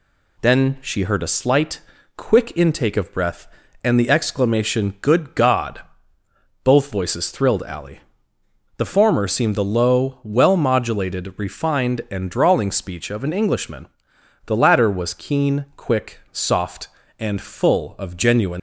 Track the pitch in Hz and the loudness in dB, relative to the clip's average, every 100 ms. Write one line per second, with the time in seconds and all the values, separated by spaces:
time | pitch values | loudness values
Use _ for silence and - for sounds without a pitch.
0 | _ _ _ _ 117 127 135 135 - - | _ _ _ _ 2 4 2 -2 -6 -4
1 | 95 101 85 - 123 135 156 - - _ | 0 -2 -2 -4 0 0 0 -8 -18 _
2 | _ - - 233 247 - 170 147 117 101 | _ -18 4 4 4 0 0 2 -2 0
3 | 92 - 87 - - - _ - 123 120 | -4 -2 -4 -4 -20 -20 _ -6 0 2
4 | 120 151 - - 120 113 107 117 101 98 | 2 0 -2 -2 0 0 0 -2 -2 -2
5 | - 170 147 - 123 101 73 - - _ | 2 2 0 0 2 2 -4 -12 -20 _
6 | _ _ _ _ _ _ 131 143 135 101 | _ _ _ _ _ _ 4 4 2 -6
7 | 90 87 - - 135 101 - 76 69 - | -4 -6 -10 -2 0 0 -4 -12 -14 -20
8 | _ _ _ _ _ _ _ - 113 196 | _ _ _ _ _ _ _ -8 -2 2
9 | 220 135 98 - 113 104 101 113 123 127 | 4 2 0 -2 -2 0 0 2 2 2
10 | 131 - 107 107 156 190 143 127 117 107 | 0 -6 -4 2 4 4 2 0 0 -2
11 | 95 92 90 90 101 - 160 143 123 123 | -2 -4 -8 -8 -8 -4 -2 -2 -2 -4
12 | - 95 92 117 160 175 101 - - 87 | -6 -6 -6 0 2 2 0 -4 -8 -10
13 | - 107 135 180 214 117 - 69 - _ | -8 -6 -4 -2 0 -2 -4 -14 -16 _
14 | _ _ _ _ - 110 151 160 113 92 | _ _ _ _ -4 2 4 4 2 0
15 | 87 - - 143 143 143 139 - - 110 | -6 -8 -4 -2 0 -2 -4 -14 -2 -2
16 | - - _ - - 95 90 - - _ | -2 -20 _ -8 -2 0 -2 -10 -20 _
17 | _ _ 110 101 - - 175 98 73 - | _ _ -4 -4 -8 0 2 2 -2 -10
18 | 95 87 120 120 95 87 | -12 0 2 2 0 -2